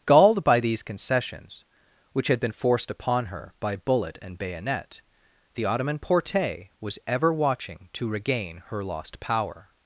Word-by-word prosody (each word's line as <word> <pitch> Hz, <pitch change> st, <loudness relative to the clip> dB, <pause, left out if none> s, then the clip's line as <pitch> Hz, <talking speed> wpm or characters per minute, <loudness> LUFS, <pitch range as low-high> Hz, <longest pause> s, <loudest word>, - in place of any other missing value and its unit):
Galled 195 Hz, +8 st, +9 dB
by 120 Hz, -, +7 dB
these 115 Hz, -2 st, 0 dB
concessions, 120 Hz, +4 st, -1 dB, 0.5 s
which 135 Hz, -, 0 dB
had 130 Hz, -4 st, +4 dB
been 120 Hz, -2 st, -1 dB
forced 120 Hz, +1 st, +2 dB
upon 125 Hz, -2 st, -1 dB
her -, -, -11 dB
by 105 Hz, -1 st, -2 dB
bullet 125 Hz, +3 st, 0 dB
and 90 Hz, -1 st, -13 dB
bayonet, 90 Hz, -4 st, -5 dB, 0.5 s
the -, -, -2 dB
Ottoman 135 Hz, +6 st, 0 dB
Porte 175 Hz, -, 0 dB
was 105 Hz, -1 st, -2 dB
ever 155 Hz, +8 st, +3 dB
watching 135 Hz, -, -2 dB
to 120 Hz, -, -4 dB
regain 105 Hz, -5 st, -3 dB
her 105 Hz, -2 st, -5 dB
lost 90 Hz, -5 st, -8 dB
power. -, -, -3 dB
120 Hz, 150 wpm, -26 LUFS, 100-135 Hz, 0.5 s, Galled